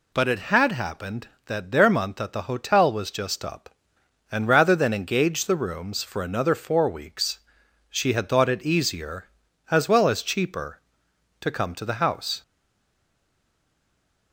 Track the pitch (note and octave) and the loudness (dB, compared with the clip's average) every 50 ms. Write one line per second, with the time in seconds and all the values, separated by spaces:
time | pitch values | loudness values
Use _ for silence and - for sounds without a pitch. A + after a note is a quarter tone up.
0 | _ _ _ B2+ B2+ B2+ A#2+ G#2 - - G3 A#3 C#4 C#4 F#3+ B2 G#2+ E2 E2 - | _ _ _ 0 2 2 0 -2 0 2 4 4 4 4 0 -2 -4 -6 -6 -8
1 | - G2 G#2+ A#2+ - - _ _ _ - A2 G#2+ F#2 F#2 G#2+ C#3+ G3 A#3 G3 B2 | -10 -8 -8 -10 -10 -14 _ _ _ -8 -6 -6 -6 -2 4 6 6 6 6 2
2 | F#2+ G2 F#2+ - A2 G2 - G#2+ - - B2 B2 - - G#3 G3+ F3+ D3 A2 G#2+ | 0 -2 -4 -6 -8 -6 -6 -8 -6 -6 -8 -8 -2 2 4 6 6 4 2 -2
3 | G2 - - - G2+ F#2 - - - - - - _ - _ _ _ _ _ _ | -6 -6 -8 -8 -6 -6 -6 -8 -8 -12 -12 -12 _ -20 _ _ _ _ _ _
4 | _ _ _ _ _ _ G#2+ A2 A2 A2+ B2+ C#3 D#3+ F3 F#3 D#3+ D3 A#2 G#2+ G#2 | _ _ _ _ _ _ -4 -2 2 4 6 6 6 6 4 2 2 0 0 -2
5 | F#2 - A#2 B2 D3 E3+ D#3+ - - - F#3+ D#3 B2 F2+ E2 D#2+ F2 G2 G2+ - | -4 -2 0 2 2 0 0 -4 -2 -2 -2 -2 -2 -6 -6 -8 -8 -8 -8 -8
6 | - - - G2+ F#2 F2 F#2+ A2+ C3+ E3 D3+ - - - D#3 E3 D#3+ B2 E2+ D#2 | -8 -6 -6 -6 -6 -4 -2 -2 0 0 0 -2 -2 -2 0 0 0 0 -2 -6
7 | D2 D2+ _ - - - - - _ _ _ _ _ _ _ _ _ _ - - | -12 -14 _ -6 -4 -4 -6 -10 _ _ _ _ _ _ _ _ _ _ -6 -2
8 | - C3 A#2 A#2 G#2+ - C3 B2+ C3 B2+ B2+ G2 - D3+ E3 E3+ C3+ - - E2+ | 0 0 0 0 0 2 2 2 4 2 0 -2 -2 0 0 0 0 -2 -4 -6
9 | D#2 D2+ E2 G2 - _ _ _ _ _ _ _ _ - D#3+ D#3+ D3+ - G#3+ A#3+ | -8 -8 -10 -12 -12 _ _ _ _ _ _ _ _ 0 0 0 4 4 4 4
10 | G#3+ C#3+ A2 - - - - G3 F#3 - - F2 D2 D2 - _ _ _ _ _ | 4 4 2 0 -2 -4 -2 -2 -2 -4 -4 -10 -10 -10 -12 _ _ _ _ _
11 | _ _ _ _ _ _ _ _ - D#3+ - - G#2 F2 F2 - G#2+ G#2+ A2+ A#2+ | _ _ _ _ _ _ _ _ -6 -6 -2 -2 -4 -4 -4 -8 -6 -6 -2 0
12 | E3+ D3 F#2+ - - - - - _ _ _ _ _ _ _ _ _ _ _ _ | 0 -2 -2 -4 -6 -8 -8 -8 _ _ _ _ _ _ _ _ _ _ _ _
13 | _ _ _ _ _ _ _ _ _ _ _ _ _ _ _ _ _ _ _ _ | _ _ _ _ _ _ _ _ _ _ _ _ _ _ _ _ _ _ _ _
14 | _ _ _ _ _ _ | _ _ _ _ _ _